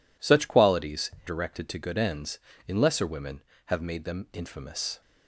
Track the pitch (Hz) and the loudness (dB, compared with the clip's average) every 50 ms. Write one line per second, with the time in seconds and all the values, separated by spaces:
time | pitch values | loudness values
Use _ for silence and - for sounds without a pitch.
0 | _ _ _ _ - - 147 147 - - - 123 107 101 92 85 76 76 76 - | _ _ _ _ 6 6 6 6 6 4 6 8 8 8 6 2 -2 -6 -6 -8
1 | - - - - - - 85 80 87 85 _ - - - - 85 - 87 85 101 | -8 -10 -10 -14 -10 -8 -6 -6 -6 -6 _ -10 -10 -8 -10 -8 -6 -4 -2 0
2 | 113 101 78 73 76 - - - _ - - - - - 95 104 131 160 - - | 0 0 -2 -4 -8 -10 -12 -14 _ -20 -20 -18 -10 -4 0 2 2 2 2 0
3 | 98 80 78 73 71 71 69 69 _ _ _ _ _ - 92 82 82 85 85 82 | -4 -4 -4 -8 -8 -8 -10 -12 _ _ _ _ _ -4 -2 -2 -2 -6 -6 -6
4 | 80 85 87 92 101 _ - - 87 - - 78 67 67 82 - - - - - | -6 -6 -8 -8 -10 _ -10 -10 -10 -10 -10 -14 -14 -12 -10 -8 -8 -8 -10 -12
5 | _ _ _ _ _ | _ _ _ _ _